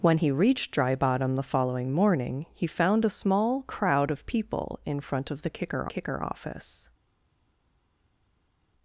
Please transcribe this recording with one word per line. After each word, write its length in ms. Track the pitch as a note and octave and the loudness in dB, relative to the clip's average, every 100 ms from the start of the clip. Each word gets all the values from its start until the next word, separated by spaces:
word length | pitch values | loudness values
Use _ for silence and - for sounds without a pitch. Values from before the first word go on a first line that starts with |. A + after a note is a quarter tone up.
When 160 | E3+ D#3+ | 6 4
he 160 | D3+ | 4
reached 400 | C3+ A3 C4 - | 4 4 2 0
Dry 240 | - B2+ C3 | 0 0 2
Bottom 400 | C3 B2+ C3 C3 | 2 2 0 0
the 80 | |
following 480 | C3+ C3+ B2+ B2+ B2+ | 0 0 0 -2 -2
morning 540 | D3 G#3 D#3+ B2+ C3 E3 | 2 4 2 0 -6 -8
he 120 | - E3 | -6 -4
found 380 | - F3 A3 | 0 2 4
a 60 | G#3+ | 2
small 540 | - G3+ G3 A3 C4+ | 0 0 2 2 -2
crowd 460 | - - G3 C#3+ C#3+ | -6 -2 2 2 2
of 160 | C#3+ - | -2 -2
people 540 | A3+ G#3+ - - - - | -4 -2 -6 -6 -8 -6
in 160 | C#3+ | -6
front 280 | - C3+ C#3 | -2 -4 -4
of 120 | D3+ | -6
the 80 | D#3+ | -6
Kicker 400 | - E3+ C3 | -6 -6 -4
Kicker 380 | - - - C3+ | -4 -6 -6 -6
office. 680 | - - - - - A2 - _ _ _ _ _ _ _ _ _ _ _ _ _ _ _ _ _ _ _ | -6 -8 -10 -10 -8 -8 -10 _ _ _ _ _ _ _ _ _ _ _ _ _ _ _ _ _ _ _